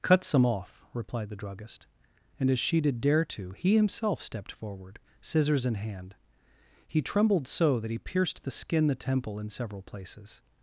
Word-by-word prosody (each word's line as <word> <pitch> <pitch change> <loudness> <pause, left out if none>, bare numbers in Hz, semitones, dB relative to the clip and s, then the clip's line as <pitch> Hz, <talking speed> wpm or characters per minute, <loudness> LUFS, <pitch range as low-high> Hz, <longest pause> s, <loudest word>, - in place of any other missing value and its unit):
"Cut 185 0 +6
some 130 -4 +6
off," 100 -6 -3
replied 115 -2 -5
the 105 - -8
druggist. 105 +1 -11 0.5
And 130 - +2
as 130 -2 +3
she 165 +6 +3
did 140 -6 +1
dare 150 +3 +4
to, 95 - -8
he 180 - +2
himself 215 -2 +2
stepped 105 -4 -7
forward, 100 -2 -11 0.2
scissors 150 -4 +2
in 120 -3 +1
hand. 100 -2 -8 0.7
He 155 - +1
trembled 200 - +2
so 145 -5 +3
that 110 0 -5
he 115 - -3
pierced 185 +3 -1
the 135 - -4
skin 155 +5 +2
the 140 - +3
temple 130 -7 -2
in 105 0 -6
several 105 -3 -5
places. 100 +2 -10
120 Hz, 180 wpm, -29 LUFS, 105-155 Hz, 0.7 s, Cut